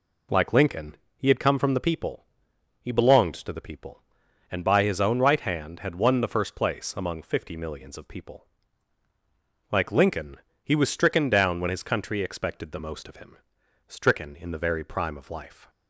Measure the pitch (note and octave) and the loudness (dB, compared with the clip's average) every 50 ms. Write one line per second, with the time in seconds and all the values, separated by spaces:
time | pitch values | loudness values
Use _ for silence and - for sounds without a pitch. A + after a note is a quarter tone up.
0 | _ _ _ _ _ _ G2+ F#2+ F2+ - - B2+ D3+ D3 - E2 D#2 D2+ - _ | _ _ _ _ _ _ 2 2 2 4 4 4 4 4 0 -6 -10 -10 -14 _
1 | _ _ _ _ - C3+ C3 - - C#3 C#3 C3+ - C#3 C3+ B2 - E3 E3 - | _ _ _ _ 2 2 2 4 4 2 2 4 2 0 0 0 0 0 -2 0
2 | - D#2+ B1+ - _ _ _ _ _ _ _ _ _ _ _ _ _ B2 A#2+ A#2+ | -4 -8 -8 -8 _ _ _ _ _ _ _ _ _ _ _ _ _ -2 0 4
3 | A#2 B2 C#3 B2+ G2+ E2 D2+ - - - E2+ - - - D#2 - - C#2+ - _ | 8 8 8 8 8 4 -2 -6 -10 -8 -10 -8 -10 -12 -14 -12 -14 -16 -16 _
4 | _ _ _ _ _ _ _ _ _ _ - F#2 E2+ F#2+ G2 G2+ G2+ G#2 F#2+ F2+ | _ _ _ _ _ _ _ _ _ _ -8 -2 2 4 4 4 4 2 2 2
5 | G2 G#2 A#2+ B2 B2+ C#3 D3+ - - - F2+ D#2+ D2+ D#2 E2+ - - F#2+ E2+ F2+ | 2 2 2 4 4 4 2 2 0 -4 -4 -4 -6 -10 -14 -10 -10 -10 -4 2
6 | G#2 B2 C3 B2+ A#2 G#2+ - A2 G2+ - _ - A#2 F#2 D#2 - - - - G#2 | 2 2 2 2 0 0 0 -2 -2 -2 _ -2 -2 -2 -2 -4 -8 -8 -8 -4
7 | F#2 F2 E2+ D#2+ - - - C#3 - - E2 D#2+ E2 D#2+ D2+ C2+ - - - - | -4 -4 -4 -6 -6 -4 -4 -4 -4 -6 -10 -8 -6 -8 -8 -10 -12 -14 -14 -14
8 | - _ - F#2+ - - C2+ - _ _ _ _ _ _ _ _ _ _ _ _ | -14 _ -14 -14 -14 -14 -18 -18 _ _ _ _ _ _ _ _ _ _ _ _
9 | _ _ _ _ _ _ _ _ _ _ _ _ _ _ - G2 F#2 - G2+ B2 | _ _ _ _ _ _ _ _ _ _ _ _ _ _ -2 -2 -2 0 2 2
10 | F3+ G3 - E2 D2+ C#2+ C2+ - _ _ _ _ _ - D3 D3+ C#3+ - - - | 2 2 0 -4 -10 -10 -16 -20 _ _ _ _ _ -2 2 2 2 0 2 2
11 | - D#3+ - E3 D3+ C3 G#2 G2+ G2 F#2 F2 F2 F2+ F2 F#2 F#2 - - A#2+ G#2+ | 0 2 2 2 2 4 4 4 4 4 2 0 0 -2 -2 -4 -4 -4 -4 -4
12 | - - A2 G2+ F#2+ - - - - E2+ - _ - D#2 - D#2+ D#2 D#2 D2 - | -4 -4 -4 -4 -4 -6 -6 -6 -6 -6 -6 _ -12 -10 -10 -10 -8 -8 -10 -10
13 | - - - - - - - _ _ _ _ _ _ _ _ _ _ _ - - | -12 -16 -16 -18 -20 -20 -20 _ _ _ _ _ _ _ _ _ _ _ -18 0
14 | - C3 - - E2 D2 C#2+ D#2 E2+ F2 E2 D#2 E2+ E2+ E2+ D#2+ D#2 - - F#2+ | 2 2 2 2 -4 -12 -12 -12 -10 -8 -6 -2 -2 -2 -2 -2 -4 -6 -6 -4
15 | E2+ D#2+ D2+ C#2+ D2 - E2 D#2 D2 - - - - _ _ _ _ | -4 -4 -6 -10 -12 -12 -12 -12 -12 -14 -20 -20 -20 _ _ _ _